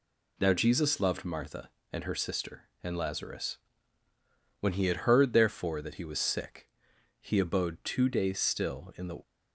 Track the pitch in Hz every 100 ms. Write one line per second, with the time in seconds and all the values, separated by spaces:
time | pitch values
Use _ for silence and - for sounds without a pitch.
0 | _ _ _ _ 98 92 117 123 151 -
1 | 95 87 85 80 80 80 - _ _ 82
2 | 85 87 - - - 85 _ _ 90 87
3 | 78 76 - - - - _ _ _ _
4 | _ _ _ _ _ _ 101 92 92 85
5 | - 123 135 117 110 - 85 78 76 -
6 | 80 73 - - - - _ _ _ _
7 | _ _ - 104 87 95 87 82 - -
8 | 127 123 95 95 - - 87 67 92 -
9 | 90 87 - _ _